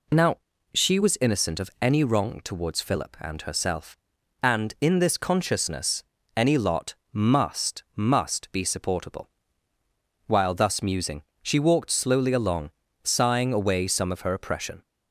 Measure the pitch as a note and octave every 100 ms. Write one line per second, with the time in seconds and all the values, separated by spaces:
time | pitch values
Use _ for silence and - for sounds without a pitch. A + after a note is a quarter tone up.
0 | _ D#3 E3 - _ _ _ - - F#3+
1 | G3+ - B2 G2+ - E2 F#2+ _ B2 D3
2 | C#3 A2 G#2+ - - F2+ E2+ - - E2+
3 | - - D#2+ D#2 - D2+ F#2 D#2+ - -
4 | _ _ _ _ B2+ A2+ G#2+ - D3 F#3
5 | F3 - - F#3 - G2+ - C#2+ - -
6 | _ _ _ A2 B2 D3 F#2+ D#2+ - -
7 | _ G#2+ A2 C#3 G2+ - - - _ -
8 | G#2+ C3+ D2+ - - F#2+ F2+ F2+ - F#2
9 | - - - _ _ _ _ _ _ _
10 | _ _ - G#2 F#2 F2+ G#2+ - G2+ F#2+
11 | - D2+ _ _ - D3 D3+ E3+ - -
12 | C3 C3 B2+ B2+ G2+ F2 D2+ _ _ _
13 | - - B2 A#2+ B2+ A2 G2+ F#2 F#2+ -
14 | F#2 F2+ F#2 F#2+ - D2+ - D#2 _ _
15 | _